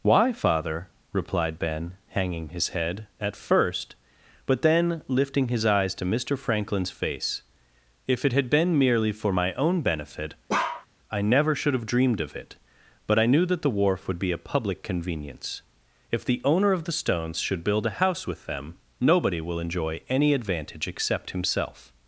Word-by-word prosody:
"Why, 235 +5 +6
father," 80 - 0 0.2
replied 80 -1 -1
Ben, 80 +3 -4
hanging 85 -5 -3
his 85 0 0
head, 90 +5 -3
at 105 -1 -3
first, - - +1 0.5
but 130 - +2
then 165 0 +4
lifting 135 0 +1
his 120 -2 0
eyes 100 -4 +3
to - - -5
Mister 120 +8 0
Franklin's 105 -8 -1
face, 95 -2 -3 0.6
"if 130 +1 0
it 140 - +4
had 130 0 +2
been 160 +2 +4
merely 120 -5 +4
for 105 -1 -2
my 90 0 +1
own 170 +5 +2
benefit, 75 - -3 0.7
I 105 - -2
never 145 +8 +4
should 145 0 +1
have 120 -3 -2
dreamed 125 -2 +3
of 75 - -5
it. - - -11 0.5
But 105 - +4
I 110 - +6
knew 150 +9 +5
that 180 -3 -1
the 145 - +4
wharf 100 -4 +1
would 90 -2 -3
be 95 -2 0
a 85 - -1
public - - -3
convenience. 85 -6 -5 0.5
If - - -1
the 125 0 0
owner 185 +8 +4
of 180 -4 0
the 170 - -4
stones 80 - -1
should 90 -4 -2
build 105 +2 +1
a - - -7
house 185 -1 +1
with - - -6
them, 75 +5 -7 0.2
nobody 85 -2 +4
will 85 +1 -4
enjoy 85 -1 -3
any 145 +3 +4
advantage 95 - -3
except - - -2
himself. 90 -8 -2
105 Hz, 175 wpm, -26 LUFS, 85-135 Hz, 0.7 s, Why